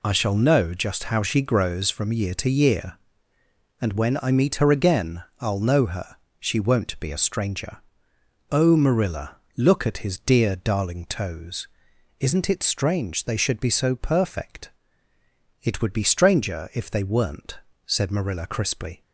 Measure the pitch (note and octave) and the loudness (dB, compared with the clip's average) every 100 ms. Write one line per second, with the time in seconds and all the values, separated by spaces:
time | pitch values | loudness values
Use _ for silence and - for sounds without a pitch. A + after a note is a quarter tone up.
0 | A2 G2 G#2 G2+ C3 D#3 E2+ F2 G#2 - | -2 0 0 2 4 4 2 -4 -6 -6
1 | - A2 G#2 C#3 C3+ A2+ F#2 F2 F#2+ - | -2 -2 0 -2 2 2 2 -2 -4 -4
2 | G#2+ A2+ F#2+ F#2 B2+ C3+ C#3+ F2 F2 - | -4 -2 -2 -2 -2 2 2 2 -4 -16
3 | _ _ _ _ _ _ _ _ A#2 G2+ | _ _ _ _ _ _ _ _ -4 0
4 | A2+ C3+ B2+ C3 C#3 - D3 D3 F3+ C#3+ | 0 0 0 2 2 2 4 6 4 2
5 | E2 E2+ - _ A#2 G2 A2 C#3+ A2 F2+ | -2 -8 -14 _ -4 0 2 4 2 -2
6 | - - _ _ - A2+ G2+ B2 F#2 - | -10 -18 _ _ -4 -2 2 0 0 -8
7 | D#2 D2 - - G2+ F#2+ - - _ _ | -8 -4 -4 -2 -4 -6 -10 -16 _ _
8 | _ _ _ _ _ C#3+ E3 E3 C#3 A#2 | _ _ _ _ _ 4 6 6 6 4
9 | G2+ D#2 C#2+ - _ - C3 F#3+ A#2+ - | 2 -2 -10 -16 _ 2 2 4 0 -4
10 | G2+ F#2 - B2+ A2 F#2 - G2 F#2 F2 | -8 -6 2 4 4 0 0 0 -2 -6
11 | E2+ - F#2+ E2 E2+ - - _ _ _ | -10 -6 -6 -6 -10 -12 -14 _ _ _
12 | _ _ C3 F3+ F3+ F#3+ - - C#3 F#3 | _ _ -2 0 0 -2 -2 -2 0 0
13 | - - - A2 - A#2 B2 - C3 B2+ | -4 -6 -4 -2 0 0 0 0 0 -2
14 | - E3+ F#3+ - - - - _ _ _ | 0 0 0 -4 -10 -16 -20 _ _ _
15 | _ _ _ _ _ _ A#2 - A2 A2 | _ _ _ _ _ _ -6 -2 -2 0
16 | G#2 - F#3+ F3+ G#2+ E2 D#2+ B2 - G#2+ | -2 4 4 4 0 -8 -6 -8 -4 -4
17 | G2 A2+ F#2 C#2+ - - _ _ - - | 0 0 -2 -6 -12 -16 _ _ -6 -2
18 | G2 G2+ F#2+ F2+ E2 - G#2 - E2+ - | 0 -2 -2 -6 -6 -4 -4 -4 -10 -12
19 | _ | _